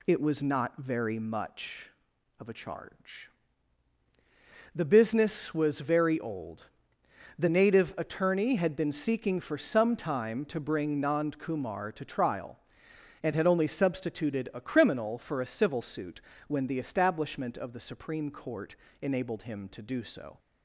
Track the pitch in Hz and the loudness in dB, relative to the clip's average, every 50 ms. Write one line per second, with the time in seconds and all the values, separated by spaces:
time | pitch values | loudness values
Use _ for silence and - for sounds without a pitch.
0 | _ - 175 - 147 151 143 - 143 139 139 131 120 123 - - 135 127 123 120 | _ 4 2 4 4 0 0 2 0 0 2 2 0 -2 -4 -10 -4 -2 -2 0
1 | 117 110 113 113 110 110 110 104 95 - _ - - - - - - - _ _ | 0 0 -2 -2 -4 -4 -4 -4 -4 -6 _ -12 -12 -12 -12 -14 -18 -20 _ _
2 | _ _ _ _ _ _ _ _ 117 117 110 - - 107 82 - - - - _ | _ _ _ _ _ _ _ _ -12 -12 -12 -10 -10 -10 -10 -10 -12 -16 -20 _
3 | _ - - - - - _ _ _ _ _ _ _ _ _ _ _ _ _ _ | _ -20 -18 -18 -18 -20 _ _ _ _ _ _ _ _ _ _ _ _ _ _
4 | _ _ _ _ _ _ _ _ _ _ - - - - _ 151 175 135 196 220 | _ _ _ _ _ _ _ _ _ _ -20 -20 -20 -10 _ -4 2 8 8 8
5 | 233 - 226 226 220 208 - - - - - 160 160 151 143 - 143 131 165 170 | 8 8 6 4 4 2 0 -6 -10 -6 0 2 2 2 0 -2 0 2 4 4
6 | 170 165 160 160 - 117 101 92 80 85 82 - - _ _ _ _ _ _ _ | 4 4 2 0 -2 -6 -8 -8 -10 -12 -14 -18 -20 _ _ _ _ _ _ _
7 | _ _ _ - - - - - 156 170 165 185 196 202 185 196 180 147 - - | _ _ _ -20 -20 -20 -6 -2 0 2 4 6 6 8 6 6 4 4 -2 -8
8 | 165 - - - 190 185 190 190 208 254 269 185 175 165 147 160 156 147 143 - | -8 -8 -4 0 0 0 2 2 2 2 2 2 0 0 0 0 -2 -2 -2 -2
9 | - 226 226 214 - 202 185 180 - - 151 135 - - - 220 226 233 240 - | 0 0 0 0 0 0 0 0 -2 -4 -8 -8 -6 2 4 4 4 4 2 -2
10 | - 165 143 127 110 110 113 127 151 - - 165 139 147 156 151 147 151 147 143 | -2 -4 -4 -2 -2 -4 -4 -6 -6 -6 -6 -6 -2 0 0 0 0 0 0 0
11 | 139 143 147 147 151 151 139 - - - 165 151 135 113 101 101 104 107 110 - | 0 0 0 0 -2 -4 -6 -8 -6 -4 -4 -4 -4 -4 -4 -6 -6 -8 -8 -10
12 | 127 - - - 180 147 107 95 87 - - _ _ _ _ _ _ - - - | -14 -6 0 2 2 2 2 -2 -8 -10 -14 _ _ _ _ _ _ -20 -20 -20
13 | - - - _ - 156 143 160 160 175 180 170 156 151 - - 196 185 165 - | -20 -20 -14 _ -2 0 2 4 4 4 4 4 2 0 2 2 2 2 2 -2
14 | - 170 - - 170 147 135 135 123 - - - - - - 311 320 220 143 123 | -8 -8 -4 -2 -2 0 0 -2 -4 -4 -8 -10 -10 2 6 6 6 6 4 0
15 | 110 104 117 123 - - 151 131 127 - - - 220 185 143 120 - - - - | -2 -4 -6 -8 -6 -6 -4 -4 -4 -6 0 0 0 2 2 -2 -4 -4 -8 -8
16 | 95 87 82 - - - - - - - 147 139 131 123 139 127 120 - - 202 | -10 -10 -12 -16 -20 -20 -20 -20 -8 -4 -2 -2 0 0 -2 -4 -4 -2 2 4
17 | 180 185 175 156 151 139 - - 131 120 120 - - 123 120 117 - - 151 _ | 4 4 2 0 -4 -4 -4 -6 -6 -6 -6 -8 -10 -10 -10 -12 -12 -12 -12 _
18 | - - 156 156 151 147 - - - 135 117 98 101 - - _ - - _ _ | -8 -6 -6 -4 -4 -6 -8 -8 -10 -8 -8 -8 -8 -10 -14 _ -20 -20 _ _
19 | - 139 135 127 123 120 113 104 - 127 110 101 98 95 - - 107 113 131 123 | -4 -2 -2 -2 -2 -4 -6 -8 -6 -10 -8 -8 -10 -10 -12 -14 -8 -6 -6 -6
20 | 107 - - - 76 73 - _ _ _ _ _ | -6 -8 -12 -14 -14 -16 -16 _ _ _ _ _